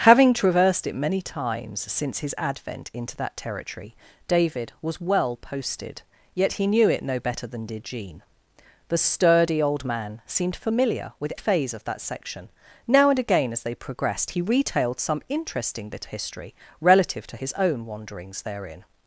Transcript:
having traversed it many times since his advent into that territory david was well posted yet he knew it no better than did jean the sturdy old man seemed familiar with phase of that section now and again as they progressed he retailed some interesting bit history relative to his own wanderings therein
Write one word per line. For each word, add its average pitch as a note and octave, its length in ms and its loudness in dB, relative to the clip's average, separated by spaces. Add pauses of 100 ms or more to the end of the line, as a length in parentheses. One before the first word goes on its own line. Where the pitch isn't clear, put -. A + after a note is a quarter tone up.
having B3 320 10
traversed F3+ 540 4
it F2 80 -4
many E3 260 -2
times A2+ 680 -6
since - 340 -2
his C#3 140 -4
advent C#3 560 -6
into A#2+ 260 -8
that C3 200 -6
territory G#2 560 -10 (340)
david E3 440 2 (100)
was D#3+ 180 -4
well E3+ 400 0
posted - 640 -8 (320)
yet F#3+ 200 0
he G3 120 -2
knew G#3+ 240 4
it C#3+ 140 0
no C3 160 -4
better B2 260 -4
than A2+ 220 -8
did A2 160 -8
jean G2 400 -10 (680)
the E3+ 80 0
sturdy E3+ 640 4
old D3 240 0
man A2+ 400 -6
seemed F3+ 300 -2
familiar A3 640 -2
with D3+ 160 -4
phase D#3 380 0
of A2 120 -12
that - 180 -6
section - 480 -10 (360)
now C#4 220 8
and C4+ 100 4
again D#3+ 320 2
as A2+ 120 -4
they A#2+ 100 -2
progressed - 600 -4
he F3 100 -2
retailed F3 580 0
some D3+ 260 -2
interesting C3 640 -6
bit G2+ 180 -10
history - 460 -10 (260)
relative F#3+ 460 4
to - 120 -14
his - 220 -6
own D3 280 0
wanderings G#2 560 -10
therein G2 420 -8 (240)